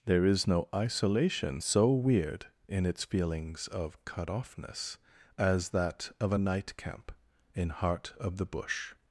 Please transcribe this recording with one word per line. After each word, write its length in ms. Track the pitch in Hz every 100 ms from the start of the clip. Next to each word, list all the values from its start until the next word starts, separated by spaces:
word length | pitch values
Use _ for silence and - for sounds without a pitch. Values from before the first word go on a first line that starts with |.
There 200 | - 90
is 220 | 92 98 -
no 200 | 87 -
isolation 880 | 98 117 - 101 107 175 - 82 69
so 320 | - 104 113
weird 540 | 131 127 117 76 - - _ -
in 160 | 98 90
its 180 | 85
feelings 640 | - 95 85 80 80 82 -
of 360 | 101 80 - -
cut 240 | - 87
offness 680 | 104 123 - - - - - _ _ - -
as 320 | 95 92 87
that 420 | 95 87 - - -
of 100 | 104
a 60 |
night 420 | 101 98 95 - -
camp 340 | - - - - _ _ _
in 160 | - 85
heart 420 | - 90 87 - -
of 180 | 98 92
the 80 |
bush. 480 | 92 - - - - - _